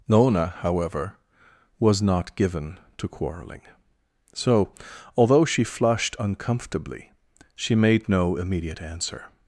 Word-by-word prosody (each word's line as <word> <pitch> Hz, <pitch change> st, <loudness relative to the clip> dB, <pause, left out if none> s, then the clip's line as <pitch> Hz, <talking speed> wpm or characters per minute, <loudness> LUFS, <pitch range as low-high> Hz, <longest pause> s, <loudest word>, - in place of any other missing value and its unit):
Nona, 110 Hz, -6 st, +5 dB
however, 85 Hz, -3 st, -4 dB, 0.6 s
was 105 Hz, -3 st, +4 dB
not 95 Hz, -4 st, 0 dB
given 90 Hz, -4 st, -3 dB, 0.2 s
to -, -, -6 dB
quarreling. -, -, -9 dB, 0.7 s
So, -, -, +2 dB, 0.4 s
although 135 Hz, +7 st, +7 dB
she 130 Hz, -4 st, +1 dB
flushed 115 Hz, 0 st, 0 dB
uncomfortably, 120 Hz, +3 st, -5 dB, 0.4 s
she 115 Hz, -, -1 dB
made 110 Hz, 0 st, +4 dB
no 90 Hz, -2 st, +2 dB
immediate 90 Hz, -2 st, -5 dB
answer. 85 Hz, +2 st, -7 dB
100 Hz, 110 wpm, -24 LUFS, 90-115 Hz, 0.7 s, although